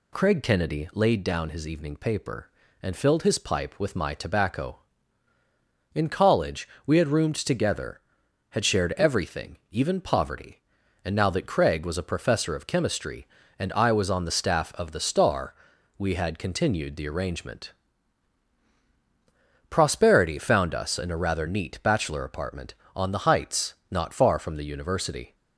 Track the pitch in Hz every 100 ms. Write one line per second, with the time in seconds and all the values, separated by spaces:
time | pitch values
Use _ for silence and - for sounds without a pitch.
0 | _ - 196 180 - 98 80 73 78 104
1 | 110 113 92 85 80 82 78 78 76 73
2 | 117 107 - 55 - _ _ _ - -
3 | 139 160 202 - - 73 71 - 98 92
4 | 73 73 87 104 92 - 64 - _ _
5 | _ _ _ _ _ _ _ _ _ 156
6 | 160 - 196 120 73 71 - - - 160
7 | 151 156 156 - - 120 104 80 60 -
8 | _ _ _ _ _ - 104 101 87 -
9 | 156 117 76 - 53 78 _ 104 143 190
10 | - 110 71 67 - - _ _ _ _
11 | 90 104 101 90 - - 165 82 85 82
12 | 85 92 - 113 - 71 - 180 151 -
13 | - 60 - _ _ _ 98 98 117 110
14 | 95 92 82 - - 85 78 - 85 -
15 | - - 160 71 65 _ _ _ _ _
16 | 98 90 82 80 95 - 170 87 71 73
17 | 73 80 92 85 - - - _ _ _
18 | _ _ _ _ _ _ _ _ _ _
19 | _ _ _ _ _ _ _ - 151 -
20 | 220 170 82 73 - 107 87 60 - -
21 | 90 82 85 80 80 101 85 - 110 107
22 | - 76 67 - 65 69 64 _ _ -
23 | 95 98 - 151 - - - - _ 92
24 | 82 - 117 78 - 76 73 71 76 95
25 | - 64 60 _ _